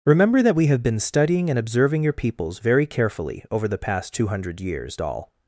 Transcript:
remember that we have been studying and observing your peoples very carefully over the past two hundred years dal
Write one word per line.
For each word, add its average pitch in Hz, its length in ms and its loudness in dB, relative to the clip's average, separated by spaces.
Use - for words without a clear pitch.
remember 202 380 6
that 226 140 4
we 165 100 4
have 139 160 2
been 113 180 0
studying 170 480 0
and 131 120 0
observing 127 420 0
your 151 100 0
peoples 90 460 -6
very 127 300 2
carefully 101 640 -4
over 110 160 -2
the 101 100 -2
past - 380 -6
two 110 140 0
hundred 90 300 -6
years 78 380 -8
dal 69 340 -8